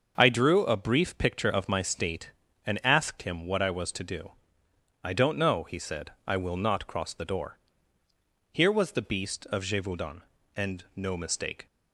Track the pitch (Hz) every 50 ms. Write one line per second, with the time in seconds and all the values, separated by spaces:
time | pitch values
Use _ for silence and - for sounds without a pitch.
0 | _ _ _ - 123 127 117 113 123 147 175 202 190 - 113 98 - 110 120 143
1 | 180 - - _ - 123 - - - 110 101 98 92 - 101 95 92 - - -
2 | 101 85 82 80 - - _ _ _ _ _ _ _ 110 101 95 - 127 139 156
3 | - - - - - 92 87 82 80 87 95 95 98 95 90 90 87 - - -
4 | 92 - 92 80 80 - - _ _ _ _ _ _ _ _ _ _ _ _ _
5 | - 90 92 107 127 151 156 143 160 160 120 85 80 - - 85 - - 85 73
6 | 76 - - _ _ - 98 95 92 90 87 90 98 110 101 95 - - - 87
7 | 80 - - - 98 - 98 92 73 - - _ _ _ _ _ _ _ _ _
8 | _ _ _ _ _ _ _ _ _ _ _ - 160 190 214 214 190 - - 123
9 | 107 - 110 95 95 - - - - - - 98 92 95 107 101 92 98 90 85
10 | 90 76 71 - - _ _ _ _ _ _ - 101 98 92 90 - _ _ 98
11 | 95 95 92 87 85 80 - - - 78 78 - - _ _ _ _ _